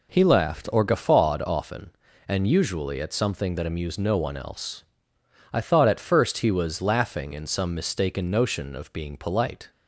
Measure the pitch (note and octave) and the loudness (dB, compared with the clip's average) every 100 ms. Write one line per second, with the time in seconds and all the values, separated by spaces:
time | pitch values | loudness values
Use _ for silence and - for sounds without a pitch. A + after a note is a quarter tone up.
0 | _ F3 F#3+ A#2 D#2 D#2 - A#2 G#2 G2+ | _ 4 6 6 4 -6 0 0 2 0
1 | - C#3+ D#2 D2 - D#2 - - - _ | 4 4 4 0 -2 -4 -4 -14 -14 _
2 | _ _ - G2 G2 F3+ D3 E2+ C#2+ C#2 | _ _ -4 0 2 2 2 -2 -4 -4
3 | D#2+ - G#2 F#2 F#2+ F2 E2 E2+ E2+ - | -6 -2 -2 -2 -4 -2 -4 -4 -4 -2
4 | G2+ G2 D2 C#2 C2+ - - - _ _ | 0 0 -2 -6 -10 -10 -12 -12 _ _
5 | _ _ _ _ _ B2 - E3 B2 G2+ | _ _ _ _ _ -6 2 4 6 2
6 | - E3+ A#2 - A2+ F#2 E2 D2+ F#2+ A#2 | 2 2 2 0 0 2 -2 -2 0 0
7 | A#2 - C#2+ D2 D#2 - F2+ E2+ - - | 0 -6 -8 -10 -6 -4 -2 -4 -6 -2
8 | F#2+ G2 F2+ G#2 B2 - C#2 C2+ - E2 | -2 0 -2 0 0 -2 -8 -10 -10 -10
9 | D2+ C#2+ E2+ G2 B2 - - _ | -10 -8 -4 -2 -2 -6 -20 _